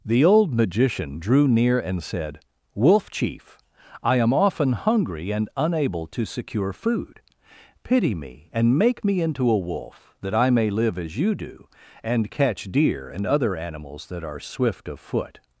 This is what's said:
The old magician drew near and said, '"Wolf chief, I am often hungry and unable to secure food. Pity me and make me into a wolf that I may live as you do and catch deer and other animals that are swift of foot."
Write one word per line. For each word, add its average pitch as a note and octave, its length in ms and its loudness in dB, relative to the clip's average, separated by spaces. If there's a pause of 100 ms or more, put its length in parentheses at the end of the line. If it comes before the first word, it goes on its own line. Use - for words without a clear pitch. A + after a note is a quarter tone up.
The A#2+ 200 4
old G3 280 4
magician G2+ 640 0
drew B2+ 280 4
near B2 320 4
and F2+ 220 -4
said, D#2 380 -6 (340)
'"Wolf D#3 380 4
chief, - 480 -6 (420)
I B2+ 160 2
am A#2+ 160 4
often D3+ 400 2
hungry G2+ 580 -2
and G#2+ 240 -2
unable C3+ 520 -2
to A#2 180 -4
secure G2 480 -6
food. - 480 -6 (640)
Pity G3 320 2
me D2+ 360 -10
and A#2 260 4
make A#3+ 280 0
me G3 160 2
into C#3+ 280 0
a A2 80 4
wolf E2 640 -8
that G2 120 -4
I A#2+ 160 2
may A#2 200 4
live G#2 280 0
as E2+ 200 -6
you F#3+ 180 0
do D2+ 320 -12 (360)
and A2+ 280 -2
catch A2+ 400 -2
deer F2+ 380 0
and F#2 180 -6
other B2+ 280 0
animals D#2 520 -10
that F2 160 -8
are D2 160 -8
swift - 480 -2
of D2 120 -10
foot." - 400 -6 (200)